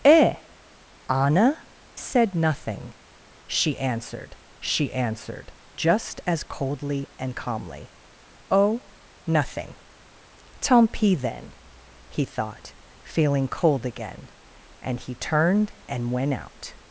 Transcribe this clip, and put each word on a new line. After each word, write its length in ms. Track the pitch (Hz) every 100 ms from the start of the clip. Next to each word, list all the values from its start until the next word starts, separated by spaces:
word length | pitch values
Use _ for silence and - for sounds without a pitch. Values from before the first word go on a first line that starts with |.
"Eh, 320 | 277 320 180 - - - - - - - -
Anna?" 480 | 135 139 160 240 320 - - -
said 400 | - - 247 226
nothing," 600 | 170 160 147 - 104 131 - - - - - -
she 320 | - 160 -
answered 580 | 131 117 - - - - - -
she 340 | - - 147
answered 600 | 127 120 110 - - - - - -
just 440 | 160 208 - - -
as 160 | 165
coldly 640 | - - 135 139 143 139 139 -
and 160 | 131
calmly. 560 | 123 - 110 90 71 - - - - - - -
"Oh, 300 | 196 202 233 - - - - -
nothing, 480 | 160 139 - - - - - - - - - - -
tant 320 | - 240 226
pis 300 | - 208 170
then," 320 | 123 120 - - - - - - -
he 160 | -
thought, 480 | 139 - 107 110 - - - -
feeling 440 | - - 151 139 135
cold 380 | - 165 135
again, 460 | 120 - 107 - 139 - - - - -
and 180 | - 127
he 140 | -
turned 600 | 123 - 156 165 208 214 - -
and 240 | 120 120
went 220 | 123 139
out. 440 | 113 - - - - -